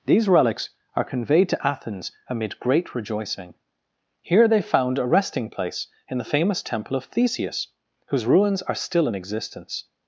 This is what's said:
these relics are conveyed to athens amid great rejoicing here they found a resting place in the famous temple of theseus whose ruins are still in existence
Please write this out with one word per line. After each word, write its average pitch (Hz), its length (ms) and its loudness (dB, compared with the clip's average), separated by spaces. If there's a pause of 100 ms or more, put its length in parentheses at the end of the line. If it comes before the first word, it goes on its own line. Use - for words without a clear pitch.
these 202 220 4
relics 147 420 4 (260)
are 123 80 0
conveyed 139 460 2
to - 180 -2
athens 110 440 -6 (180)
amid 110 300 -4
great 143 360 0
rejoicing 107 580 -6 (680)
here 220 260 4
they 214 140 2
found 127 380 0
a 123 60 -2
resting 135 440 0
place - 380 -6 (200)
in 127 100 -6
the 120 60 -2
famous 156 380 0
temple 110 340 -6
of 131 100 -4
theseus - 640 -2 (400)
whose 120 180 -2
ruins 190 380 4
are 113 120 -2
still - 320 0
in 110 100 -2
existence 98 680 -8 (220)